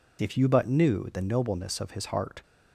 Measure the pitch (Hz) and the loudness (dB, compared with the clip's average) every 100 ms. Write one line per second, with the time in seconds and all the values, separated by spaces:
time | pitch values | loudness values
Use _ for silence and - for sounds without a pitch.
0 | _ - 110 - 131 131 113 139 165 101 | _ -6 -4 2 4 4 4 2 4 2
1 | 98 92 95 123 117 90 95 - 98 101 | -4 -6 -2 0 0 -4 -6 -8 -8 -8
2 | - 107 - - _ _ _ | -4 -4 -4 -10 _ _ _